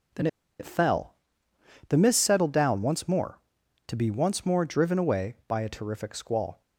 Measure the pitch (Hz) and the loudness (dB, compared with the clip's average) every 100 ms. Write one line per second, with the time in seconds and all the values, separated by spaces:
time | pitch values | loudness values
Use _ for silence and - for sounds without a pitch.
0 | _ - 143 _ _ - - - 165 90 | _ -2 -2 _ _ -18 -6 0 2 2
1 | - _ _ _ _ _ _ - - 143 | -2 _ _ _ _ _ _ -20 0 4
2 | 226 233 - 196 165 151 143 101 113 156 | 4 4 2 2 2 2 2 2 0 -2
3 | - 185 - - _ _ _ _ - 117 | -2 -2 -2 -10 _ _ _ _ -10 -2
4 | 117 104 175 202 185 180 160 147 170 185 | -2 0 -2 0 0 0 0 0 2 2
5 | 170 98 98 - _ 110 110 - 107 110 | 0 0 -2 -10 _ -4 -4 -6 -8 -6
6 | 110 - - 113 92 - _ | -8 -12 -4 -4 -4 -10 _